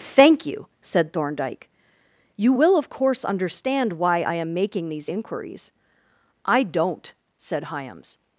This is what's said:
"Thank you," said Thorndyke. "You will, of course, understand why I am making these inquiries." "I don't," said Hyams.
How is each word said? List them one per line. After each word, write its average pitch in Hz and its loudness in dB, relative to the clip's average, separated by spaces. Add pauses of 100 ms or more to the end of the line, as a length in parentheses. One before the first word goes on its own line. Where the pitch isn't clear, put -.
"Thank 294 6
you," - -8 (140)
said 160 -2
Thorndyke. 143 -4 (680)
"You 233 2
will, 311 6
of 269 -2
course, 262 -2
understand 202 -2
why 175 2
I 165 -2
am 165 -4
making 175 -2
these 151 -8
inquiries." - -8 (720)
"I 233 2
don't," 165 -4 (240)
said 151 -8
Hyams. 131 -12 (200)